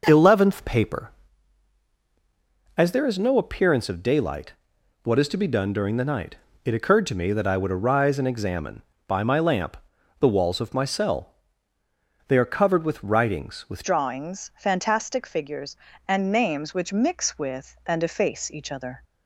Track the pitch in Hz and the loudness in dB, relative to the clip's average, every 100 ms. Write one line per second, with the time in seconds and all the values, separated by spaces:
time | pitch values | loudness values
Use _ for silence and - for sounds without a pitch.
0 | 180 151 175 208 196 - - 120 104 - | 8 8 8 8 4 2 -2 0 0 -4
1 | - - _ _ _ _ _ _ _ _ | -10 -20 _ _ _ _ _ _ _ _
2 | _ _ _ _ _ _ _ - 175 254 | _ _ _ _ _ _ _ 2 2 2
3 | 285 190 233 262 - - 185 135 - 87 | 0 0 2 2 0 2 4 4 0 -4
4 | 117 147 90 71 - _ _ _ _ _ | 0 0 0 -6 -12 _ _ _ _ _
5 | 117 117 147 190 196 110 98 101 101 113 | 0 2 2 -2 0 0 0 -2 -2 -2
6 | 135 131 - - _ _ - 113 - 202 | -2 -4 -6 -14 _ _ -4 -4 2 2
7 | 185 92 87 104 98 95 95 92 113 139 | 2 -2 -2 0 0 0 0 -2 0 2
8 | 143 139 131 117 101 87 67 50 _ _ | 2 0 -4 -2 -4 -4 -6 -12 _ _
9 | - 95 110 147 165 117 78 - _ _ | -4 -2 0 0 2 0 -4 -10 _ _
10 | _ _ 139 98 87 92 117 131 135 - | _ _ 2 2 0 -4 -4 -4 -4 -2
11 | 208 76 - _ _ _ _ _ _ _ | -2 -2 -6 _ _ _ _ _ _ _
12 | _ _ _ 131 120 - 202 180 160 - | _ _ _ 2 2 2 2 2 -2 -6
13 | 95 107 117 85 - - - 104 - 165 | 0 2 2 -2 -8 -16 -12 -10 -2 -2
14 | 135 131 156 190 - _ 202 185 220 220 | -2 -6 -10 -12 -16 _ -2 0 0 -2
15 | - 262 - 165 151 143 143 - - - | -2 -8 -4 -8 -6 -12 -12 -16 -20 -16
16 | - 196 190 220 214 147 151 185 175 196 | -2 0 2 2 0 -2 -4 -6 -4 0
17 | 285 370 - - 139 131 - _ - 165 | 0 0 -6 -4 -6 -6 -12 _ -4 -2
18 | 165 - 180 - - 156 - 139 127 127 | -2 0 -2 -2 -12 -10 -10 -10 -10 -12
19 | _ _ | _ _